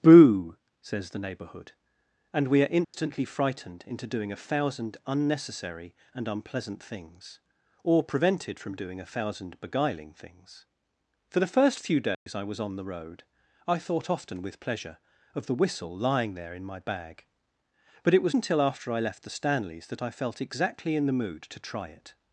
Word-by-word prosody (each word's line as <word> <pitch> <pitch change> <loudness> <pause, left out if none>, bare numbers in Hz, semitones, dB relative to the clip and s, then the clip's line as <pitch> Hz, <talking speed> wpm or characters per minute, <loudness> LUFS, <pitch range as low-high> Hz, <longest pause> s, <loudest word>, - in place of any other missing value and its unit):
"Boo!" 115 - +12 0.2
says 95 -4 -6
the 105 - -7
neighbourhood, 95 -2 -10 0.6
and 145 -2 +2
we 140 +1 +7
are 165 +4 +2
instantly 160 -4 -1
frightened 130 -10 -3
into 120 0 -8
doing 105 -3 -4
a 100 - -9
thousand 140 -7 -2
unnecessary 135 - -2 0.2
and 120 -3 -6
unpleasant 105 0 -6
things, 90 -4 -14 0.4
or 165 -1 +6
prevented 165 +5 +1
from 100 - -9
doing 95 -1 -9
a 95 - -11
thousand 100 -3 -6
beguiling 75 0 -2
things. 90 +3 -20 0.6
For - - +2
the 190 - +3
first 260 +7 +5
few 155 -4 +2
days - - -4
I 100 - -5
was 105 +2 -7
on 105 -3 -4
the 95 - -8
road 85 -3 -11 0.4
I 175 0 +3
thought 170 0 -3
often 125 - -3
with 95 -1 -9
pleasure - - -6 0.4
of - - -5
the - - -1
whistle 85 0 -1
lying 120 0 +1
there 85 -1 -11
in 90 +1 -11
my 95 -1 -10
bag, 90 -5 -8 0.8
but 175 +1 +6
it 190 - +6
was 180 - +2
until 185 - +3
after 135 -3 0
I 115 - 0
left 110 -4 -3
the - - -13
Stanleys' 100 - -2
that - - -9
I 120 - -3
felt 125 +1 -6
exactly 160 +2 -1
in 145 -1 +2
the 135 - +2
mood 105 -11 -3
to - - -14
try - - -7
it. - - -20
115 Hz, 180 wpm, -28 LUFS, 95-145 Hz, 0.8 s, Boo